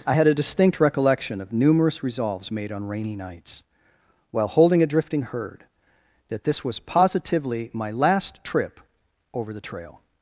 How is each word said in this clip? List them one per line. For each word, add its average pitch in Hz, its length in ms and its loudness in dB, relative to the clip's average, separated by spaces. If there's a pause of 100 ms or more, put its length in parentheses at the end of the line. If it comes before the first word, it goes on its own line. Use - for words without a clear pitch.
I 131 100 0
had 151 140 4
a 151 80 6
distinct 180 440 2
recollection 135 600 2
of 95 120 -10
numerous 151 500 4
resolves 113 500 -4
made 104 200 -6
on 101 140 -8
rainy 107 300 -6
nights, 92 480 -14 (680)
while 110 160 2
holding 170 360 6
a - 20 6
drifting 151 380 -2
herd, 113 400 -10 (680)
that 107 140 -8
this - 200 -2
was 123 160 -6
positively 147 920 0
my 110 180 -4
last 165 520 0
trip - 360 -4 (540)
over 107 200 -6
the 104 80 -12
trail. 85 400 -14 (200)